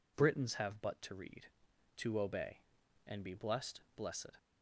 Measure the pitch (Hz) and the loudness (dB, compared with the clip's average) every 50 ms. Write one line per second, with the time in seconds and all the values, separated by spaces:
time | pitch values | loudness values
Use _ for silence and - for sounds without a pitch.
0 | _ _ _ - 143 156 - 147 131 117 - - 110 101 101 107 - 104 - _ | _ _ _ 6 6 8 8 4 0 0 0 0 0 -2 -2 -2 -2 -4 -2 _
1 | - - 98 95 - - - - - - _ _ - _ _ _ _ _ _ - | -10 -10 -8 -8 -10 -10 -12 -14 -18 -20 _ _ -20 _ _ _ _ _ _ -4
2 | - 120 110 107 101 95 98 95 73 - - - - _ _ _ _ _ _ _ | -2 0 2 2 2 2 0 -2 -2 -4 -6 -14 -20 _ _ _ _ _ _ _
3 | _ - 104 104 92 92 92 104 - 107 110 131 - - - - - _ _ - | _ -8 -8 -6 -6 -6 -6 -4 0 2 2 2 0 -6 -10 -12 -18 _ _ -4
4 | 107 87 - - - - - - _ _ _ _ | -4 -4 -4 -6 -8 -10 -14 -20 _ _ _ _